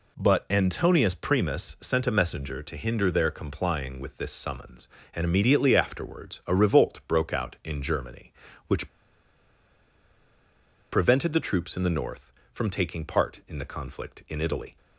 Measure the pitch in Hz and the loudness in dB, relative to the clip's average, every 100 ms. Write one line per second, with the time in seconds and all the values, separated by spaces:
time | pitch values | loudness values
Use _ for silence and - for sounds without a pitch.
0 | _ - 98 95 - 101 92 - 170 180 | _ 0 4 4 2 2 2 2 4 4
1 | 104 - - 143 80 71 - - - 127 | 2 0 -2 0 0 -2 -4 -4 -2 0
2 | 123 107 90 82 67 67 - 71 110 113 | 0 0 0 -2 -6 -8 -8 -6 -4 0
3 | 98 85 80 - 73 - 90 76 65 65 | 2 2 0 -2 -10 -4 -2 -2 -6 -8
4 | 67 - 69 - 73 65 - - - - | -10 -8 -4 -2 -4 -6 -12 -20 -20 -20
5 | - - 85 90 113 135 139 101 - - | -12 -4 0 2 4 4 4 4 2 -8
6 | 57 64 - - - 92 101 139 - - | -10 -12 -14 -12 0 4 6 6 6 -2
7 | - 80 78 67 60 - 80 73 71 73 | 0 0 2 -4 -6 -10 -8 -6 -2 -4
8 | 62 60 - _ - - _ 98 - _ | -4 -16 -20 _ -20 -20 _ -2 -2 _
9 | _ _ _ _ _ _ _ _ _ _ | _ _ _ _ _ _ _ _ _ _
10 | _ _ _ _ _ _ _ _ _ 101 | _ _ _ _ _ _ _ _ _ 2
11 | 90 131 165 156 - 92 85 104 90 78 | 4 4 2 -2 0 -2 -2 -2 -2 -2
12 | 58 58 - _ _ - 110 - - 85 | -4 -10 -18 _ _ -6 -4 -2 -4 -4
13 | 78 101 62 - - 73 69 78 62 - | -2 0 0 -4 -12 -10 -8 -8 -10 -10
14 | 60 - - 76 80 65 58 _ _ | -12 -14 -10 -4 -2 -2 -8 _ _